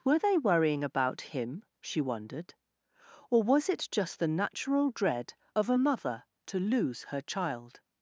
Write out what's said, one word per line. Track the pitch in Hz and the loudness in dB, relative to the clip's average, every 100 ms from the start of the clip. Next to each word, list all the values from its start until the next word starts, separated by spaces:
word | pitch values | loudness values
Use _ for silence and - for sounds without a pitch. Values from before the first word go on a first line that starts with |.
Were | 262 311 | 4 4
they | 415 370 | 4 2
worrying | 240 170 160 147 | 4 4 4 2
about | 143 139 131 - | -2 0 0 -2
him, | - 143 117 165 _ _ | -8 -6 -4 -8 _ _
she | - 160 | -6 -2
wondered, | 135 113 107 147 175 - _ _ _ _ - - - | -2 -4 -6 -10 -12 -20 _ _ _ _ -20 -20 0
or | 233 | 2
was | 214 285 - | 4 4 2
it | - - | -4 -2
just | - 175 - | -2 -4 -2
the | 160 | -2
natural | 160 202 - - 277 285 | 0 -2 -4 -2 2 2
dread | - 185 120 123 - _ | 2 0 0 -6 -16 _
of | - 208 | -2 2
a | 254 | 2
mother | 269 262 135 117 _ _ - | 2 0 -4 -6 _ _ -6
to | 185 | -4
lose | 196 254 151 120 - | 0 0 0 -4 -8
her | 139 | -8
child? | - 202 170 120 120 - _ _ | -6 -4 -4 -6 -10 -20 _ _